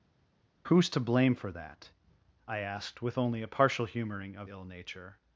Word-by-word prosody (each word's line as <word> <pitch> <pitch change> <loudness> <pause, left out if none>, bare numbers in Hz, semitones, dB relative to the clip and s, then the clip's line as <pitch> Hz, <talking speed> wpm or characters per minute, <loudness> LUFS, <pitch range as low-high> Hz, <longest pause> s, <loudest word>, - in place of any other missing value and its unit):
"Who's 175 +1 +6
to 145 - 0
blame 125 +1 +4
for 100 -5 -9
that?" 85 -1 -15 0.6
I 110 - -4
asked, 100 0 -7
with 120 +1 -5
only 120 -3 0
a 110 - -8
partial 135 -3 +3
humoring 100 -4 -7
of 105 -1 -13
ill 100 -1 -15
nature. 90 +2 -14
110 Hz, 170 wpm, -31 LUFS, 100-120 Hz, 0.6 s, Who's